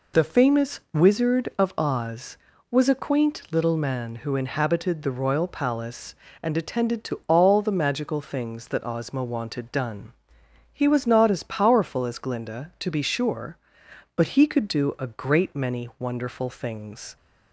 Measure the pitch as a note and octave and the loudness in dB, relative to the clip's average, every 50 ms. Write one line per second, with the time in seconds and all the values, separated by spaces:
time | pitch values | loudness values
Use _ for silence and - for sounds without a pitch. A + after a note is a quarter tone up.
0 | _ _ - E3 D3 - - B3 B3+ C#4 C#4+ C#4+ C#4+ C#4 - - _ _ - D3+ | _ _ 2 2 2 4 4 6 6 6 6 4 2 0 -4 -14 _ _ 2 6
1 | E3 G3 G#3 A3 A#3+ B3 B3 B3+ A#3+ - _ - G3 F#3+ - - D#3 D3 C3+ B2 | 6 6 6 4 2 2 2 0 -2 -4 _ 0 -2 0 0 -2 0 0 0 -2
2 | A#2 A2+ A2+ A#2+ - - - _ _ _ _ _ _ _ - B3 B3+ C4 C4 C4 | -4 -6 -8 -10 -12 -16 -16 _ _ _ _ _ _ _ 2 4 4 4 2 0
3 | - - C#4+ D4 D4+ D4+ D4 - - _ D#3+ E3 D#3+ E3 E3 D#3+ D3+ C3+ C3 B2 | 0 0 2 2 2 2 0 -4 -10 _ -2 0 2 2 0 0 0 -2 -2 -4
4 | A#2 A#2 A#2 A#2 - D3 C3+ C#3 C3 B2+ - D3 D3 D3+ E3+ E3 - F#3 E3+ D#3 | -6 -8 -10 -8 -4 -2 -2 -2 -2 -4 -2 -2 0 0 0 0 0 -4 -4 -2
5 | D3 C#3+ B2+ B2 C3+ C3 C3+ D3+ F3 F3 - - D3 B2+ A#2 A#2 A#2 A#2 A#2+ - | -4 -4 -4 -2 -2 0 0 0 -2 -4 -4 -4 -4 -4 -2 -4 -6 -8 -10 -12
6 | - - - _ - - - - - D#3+ D3+ D#3+ E3 - - A#3+ A#3 A3 A#3 A3 | -14 -16 -16 _ -20 -20 -18 -8 -6 -2 -2 -2 -4 -2 -2 -2 0 0 -2 -4
7 | _ - - - _ - E3 E3+ F3+ F#3+ G3+ G#3 G3+ G#3+ G3+ F3+ D3+ C#3+ C#3 C#3+ | _ -8 -8 -8 _ 2 4 6 6 6 6 4 2 0 0 0 0 0 0 -2
8 | D3+ - D#3 D3+ - - - C3 A#2+ A2+ A2+ A#2 - - - A#2+ - A#2+ A#2 A#2 | -4 -4 -4 -6 -6 -6 -6 -6 -4 -6 -8 -10 -8 -4 -4 -4 -4 -4 -6 -6
9 | A#2 - - C3 B2+ A#2+ A#2+ A#2 A2+ A2+ - B2 A#2 A#2+ - C#3+ B2+ A#2+ G#2+ G2+ | -8 -6 -6 -6 -6 -4 -4 -6 -6 -6 -8 -10 -10 -4 -4 -4 -4 -2 -6 -10
10 | G2+ G#2+ _ _ _ _ - _ _ _ _ _ _ _ _ _ C#4+ C#4+ D4+ C#4+ | -14 -16 _ _ _ _ -20 _ _ _ _ _ _ _ _ _ 2 4 4 4
11 | - A#3 A#3 A3 A3+ A3 G3 E3 - _ - - G3+ A3 B3+ A3+ F3+ - - C3 | 4 4 6 6 6 6 4 0 -4 _ -2 2 4 4 6 4 2 0 -4 -4
12 | B2 A#2+ A#2+ - - C3+ B2 A2+ A#2 A2+ G#2+ A#2+ D3 F3 _ _ - F3+ - D3+ | -4 -2 -6 -6 -6 -4 -4 -4 -6 -8 -10 -10 -12 -14 _ _ -6 -2 -2 -2
13 | C3+ - - - B3 A#3 C3 A2+ A2+ - E3+ _ _ _ _ _ _ - - - | -2 -2 -2 0 0 -2 -2 -4 -8 -12 -14 _ _ _ _ _ _ -20 -20 -20
14 | _ _ _ - E3 - - C4+ D4 D4 - C#4+ G#3+ G3 - D3 C#3+ C#3+ - - | _ _ _ 0 0 2 6 4 4 6 4 -2 -2 0 -2 0 0 0 -2 -4
15 | C3 A#2+ A2+ - - C3 D3 E3 F#3+ - _ C#3+ C3 B2 B2 A#2+ A#2+ A#2 - _ | -8 -10 -8 -8 0 2 2 2 2 0 _ -4 -4 -4 -4 -6 -8 -12 -10 _
16 | B2 B2 B2 A#2+ B2 A#2+ - - C3 B2+ - - - A#2+ A2+ G#2+ G#2+ G#2+ G#2 - | -6 -6 -4 -4 -6 -8 -6 -6 -6 -8 -6 -8 -8 -8 -8 -8 -10 -12 -12 -14
17 | - - - _ _ _ _ _ _ _ | -14 -16 -18 _ _ _ _ _ _ _